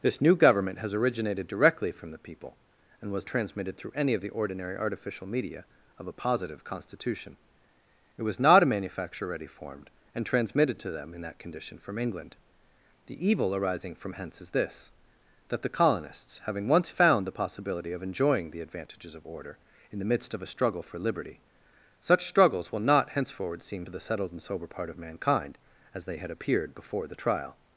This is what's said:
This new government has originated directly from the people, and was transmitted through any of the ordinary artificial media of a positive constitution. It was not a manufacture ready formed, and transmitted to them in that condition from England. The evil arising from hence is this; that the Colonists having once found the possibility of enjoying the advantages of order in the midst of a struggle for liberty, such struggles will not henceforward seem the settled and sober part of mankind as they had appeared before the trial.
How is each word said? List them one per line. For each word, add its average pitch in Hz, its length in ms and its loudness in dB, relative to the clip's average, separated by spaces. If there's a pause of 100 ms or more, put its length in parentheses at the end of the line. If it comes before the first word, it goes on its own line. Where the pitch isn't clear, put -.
This - 200 2
new 160 140 8
government 98 440 6
has 101 160 -4
originated 107 520 0
directly 110 440 4
from 80 200 -12
the 78 60 -12
people, - 400 -14 (440)
and 101 100 -6
was 98 180 -4
transmitted 98 500 -4
through - 180 -12
any 139 180 2
of 101 80 0
the 104 80 -6
ordinary 95 480 -4
artificial 101 500 -4
media 95 380 -6 (320)
of 90 100 -10
a 90 60 -8
positive 95 520 -2
constitution. - 720 -8 (800)
It 113 60 -6
was 107 160 -2
not 165 240 10
a 135 100 4
manufacture 95 560 -4
ready 80 180 -6
formed, 71 420 -14 (240)
and 117 120 -4
transmitted 127 540 2
to 95 120 -6
them 78 220 -8
in 85 80 -10
that 85 180 -10
condition 80 400 -12
from 101 180 -8
England. 92 380 -4 (720)
The - 180 -6
evil 135 300 4
arising 92 400 -2
from 95 180 -10
hence 85 280 -10
is 87 100 -14
this; - 400 -2 (560)
that 120 140 -4
the 127 80 -4
Colonists - 760 0
having 101 200 -4
once 165 220 4
found 135 360 4
the - 140 -6
possibility 90 540 -4
of 87 100 -6
enjoying 95 480 2
the 82 100 -8
advantages 80 540 -12
of 76 100 -16
order 76 320 -10 (320)
in 101 100 -8
the 104 120 0
midst 120 220 0
of 92 100 -6
a - 40 -8
struggle 95 360 0
for - 160 -10
liberty, 87 400 -4 (640)
such - 260 4
struggles 123 460 4
will 107 80 -2
not 135 300 4
henceforward 90 520 -4
seem 90 260 -8
the 87 100 -8
settled 98 320 -2
and 87 100 -10
sober 85 260 -6
part 85 220 -8
of 80 80 -12
mankind 82 600 -2 (360)
as 92 120 -6
they 90 100 -4
had 82 160 -8
appeared 92 420 0
before - 320 -6
the - 120 -12
trial. 80 400 -2 (200)